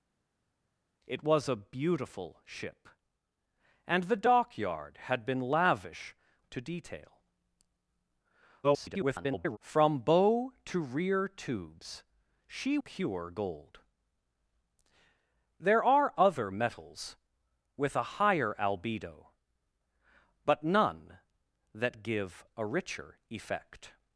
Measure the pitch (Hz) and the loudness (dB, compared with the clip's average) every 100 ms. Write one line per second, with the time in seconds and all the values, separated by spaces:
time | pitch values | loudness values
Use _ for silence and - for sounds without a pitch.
0 | _ _ _ _ _ _ _ _ _ _ | _ _ _ _ _ _ _ _ _ _
1 | - 131 151 156 135 117 98 127 160 165 | -10 -4 2 2 2 -4 -4 -4 0 0
2 | 117 - 85 - - - 92 _ - _ | -2 -8 -10 -12 -18 -10 -10 _ -20 _
3 | _ _ _ _ _ _ _ _ - 180 | _ _ _ _ _ _ _ _ -2 -2
4 | 175 226 233 247 233 - 98 78 73 - | 0 2 6 6 4 -4 -4 -4 -10 -16
5 | - 127 110 131 127 156 180 123 90 82 | -4 -2 0 -2 0 2 4 2 -4 -14
6 | - _ _ _ _ 131 123 170 - 78 | -16 _ _ _ _ -10 -8 -10 -10 -14
7 | - _ _ _ _ _ _ _ _ _ | -14 _ _ _ _ _ _ _ _ _
8 | _ _ _ _ _ _ 139 143 - 196 | _ _ _ _ _ _ 2 2 -2 -2
9 | 139 - 139 98 339 226 - 156 151 147 | -2 -2 -4 -4 -4 -8 -2 4 4 4
10 | 117 170 202 233 254 _ - 180 143 135 | 4 6 6 2 -2 _ -6 -4 -2 -4
11 | 185 190 190 - - 110 82 80 - - | -2 -2 -4 -8 -6 -6 -6 -14 -16 -16
12 | _ _ _ _ _ - 262 294 - - | _ _ _ _ _ -8 -2 -2 -4 -4
13 | 170 92 85 87 98 76 73 - _ _ | -4 -2 -6 -4 -4 -4 -14 -20 _ _
14 | _ _ _ _ _ _ _ _ _ _ | _ _ _ _ _ _ _ _ _ _
15 | _ _ _ _ _ _ 170 226 196 285 | _ _ _ _ _ _ 4 4 6 6
16 | 285 - 196 147 101 98 117 - 78 78 | 4 4 4 4 -4 0 -2 -2 -16 -14
17 | - - _ _ _ _ _ - 139 135 | -14 -16 _ _ _ _ _ -4 -2 0
18 | 117 - 208 175 110 104 101 98 113 110 | -4 2 2 4 0 0 -2 0 -4 -6
19 | 87 78 - _ _ _ _ _ _ _ | -8 -14 -20 _ _ _ _ _ _ _
20 | _ _ _ _ - 147 156 208 156 80 | _ _ _ _ 0 2 4 4 4 0
21 | 82 - _ _ _ _ _ 107 120 113 | -18 -20 _ _ _ _ _ -4 -4 -4
22 | 104 107 95 - - - 107 156 - - | -4 -2 -4 -10 -16 -8 -4 -4 -6 -12
23 | 73 - _ 110 - 90 _ - - _ | -14 -20 _ -14 -6 -8 _ -20 -20 _
24 | _ | _